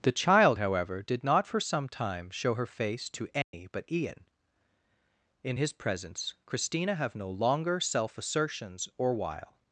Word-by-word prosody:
The 130 - +5
child, 185 - +8
however, 95 -2 -1
did 125 +4 -2
not 185 +8 +5
for 220 - 0
some 155 -10 -1
time 90 -6 -5
show 120 +4 0
her 125 +1 -2
face 115 +1 -4
to - - -7
any 90 -11 -3
but - - -8
Ian. 165 -5 -3 1.2
In 130 -1 -3
his 150 +3 0
presence 100 - -4
Christina 180 +5 0
have 150 - -3
no 95 -3 -7
longer 145 - +1
self 110 -9 0
assertions 115 - -2
or 125 0 +2
wile. 110 - -6
125 Hz, 160 wpm, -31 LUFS, 100-155 Hz, 1.2 s, child